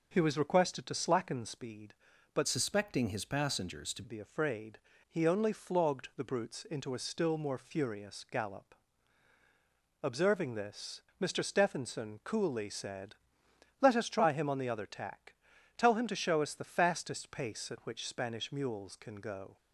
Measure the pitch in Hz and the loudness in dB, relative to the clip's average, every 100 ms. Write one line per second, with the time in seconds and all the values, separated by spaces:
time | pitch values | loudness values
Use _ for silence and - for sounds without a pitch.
0 | _ 185 160 143 143 180 180 - - 139 | _ 2 2 2 6 6 6 0 -6 -4
1 | - 175 180 135 110 - 120 107 107 - | 2 2 2 -6 -6 -10 -12 -12 -16 -20
2 | _ _ _ - 147 131 - 202 202 143 | _ _ _ 0 0 0 2 0 0 0
3 | 113 98 - 139 147 - 90 76 73 - | 0 -2 -4 -2 0 -2 -4 -8 -8 -8
4 | 107 110 98 - 151 107 110 - _ - | -8 -10 -8 -2 0 0 -8 -16 _ -20
5 | _ 165 160 196 220 202 - 180 160 131 | _ 2 4 4 2 0 0 4 4 2
6 | - - 117 127 117 - - 147 139 123 | -6 -10 -2 -2 -2 -10 -6 -6 -4 -6
7 | - - 165 156 147 127 - 165 131 101 | -6 0 0 2 -2 -4 -4 -2 0 -2
8 | 101 - - 127 107 98 _ - _ _ | -8 -14 -4 -2 -2 -6 _ -20 _ _
9 | _ _ _ _ _ _ _ _ _ _ | _ _ _ _ _ _ _ _ _ _
10 | 147 117 190 196 147 110 101 - - - | -4 2 2 2 -2 -4 -8 -10 -12 -14
11 | _ _ 180 - - - 196 160 123 - | _ _ -2 -2 0 4 4 2 -6 -6
12 | 110 107 - 220 190 117 104 - 101 98 | -8 -10 -4 0 2 0 -4 -6 -8 -8
13 | 98 - _ _ _ _ _ _ 269 233 | -12 -16 _ _ _ _ _ _ 6 6
14 | - - 160 143 143 139 127 110 98 - | 0 4 4 4 -2 0 -2 -4 -6 -8
15 | 107 - - _ _ - _ - 240 220 | -10 -10 -20 _ _ -20 _ 6 6 6
16 | 240 196 - 160 147 - - - 175 160 | 0 -2 2 2 2 -4 -4 4 4 4
17 | - - - - 123 101 - 117 - 113 | -6 -8 -8 -6 -6 -6 -10 -8 -8 -8
18 | - - 123 113 - 143 135 107 95 - | -8 -4 -4 -4 -6 -4 -2 -4 -10 -14
19 | - 104 107 98 98 - _ | -14 -10 -8 -8 -10 -18 _